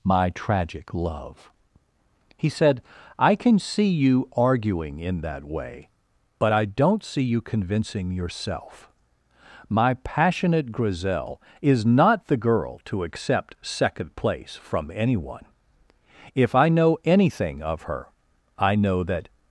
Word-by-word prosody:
"My 90 -2 +3
tragic 90 -2 -4
love," 80 -6 -8 0.9
he 155 - 0
said, 145 -4 +3 0.4
"I 200 - +6
can 230 -1 +5
see 210 +3 0
you 135 -6 +3
arguing 105 - 0
in 90 0 -5
that 75 -4 -8
way, 75 -4 -10 0.5
but 110 -1 +3
I 105 0 +3
don't 145 - +2
see 140 - -3
you 115 -2 0
convincing 105 -2 -3
yourself. 90 -1 -8 0.8
My 115 +5 +3
passionate 160 - +1
Grizel 95 -5 -3 0.2
is 130 -6 +3
not 170 - +5
the 145 - +2
girl 115 - 0
to - - -5
accept - - -3
second - - -3
place - - -4
from 75 - -6
anyone. 110 - -3 0.9
If 125 -2 +3
I 150 +5 +6
know 165 -1 +5
anything 160 - +2
of 80 0 -5
her, - - -8 0.5
I 100 +1 +3
know 95 -3 +2
that." - - -5
110 Hz, 130 wpm, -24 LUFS, 90-145 Hz, 0.9 s, I